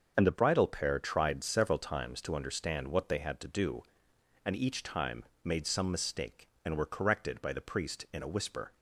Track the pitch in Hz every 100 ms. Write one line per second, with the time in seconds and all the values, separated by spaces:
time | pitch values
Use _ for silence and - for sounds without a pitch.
0 | _ - 95 - 127 165 95 - 71 69
1 | - 87 76 69 - - 110 73 - 71
2 | 62 60 - 76 65 - 85 76 67 87
3 | - 73 76 71 69 101 90 60 - _
4 | _ _ _ _ 101 98 131 - - -
5 | 69 58 - _ 85 82 76 - 92 90
6 | - - 62 - - _ 82 78 73 -
7 | 98 107 - 60 69 69 - 110 76 -
8 | - - 76 101 - - - _